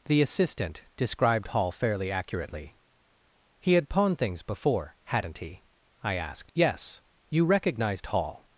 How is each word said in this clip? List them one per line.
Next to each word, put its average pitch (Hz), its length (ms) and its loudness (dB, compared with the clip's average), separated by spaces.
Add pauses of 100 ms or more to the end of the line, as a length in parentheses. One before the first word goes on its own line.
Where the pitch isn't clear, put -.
The 147 160 4
assistant 135 640 0 (120)
described 117 520 2
Hall 113 220 2
fairly 98 400 -2
accurately. 82 640 -6 (840)
"He 180 140 4
had 170 140 4
pawned 190 320 2
things 92 260 -4
before, 104 520 -2 (100)
hadn't 90 340 -4
he?" 85 240 -12 (400)
I 101 120 -2
asked. - 400 -8
"Yes." - 460 0 (280)
"You 165 160 2
recognized 117 640 0
Hall 78 380 -2 (140)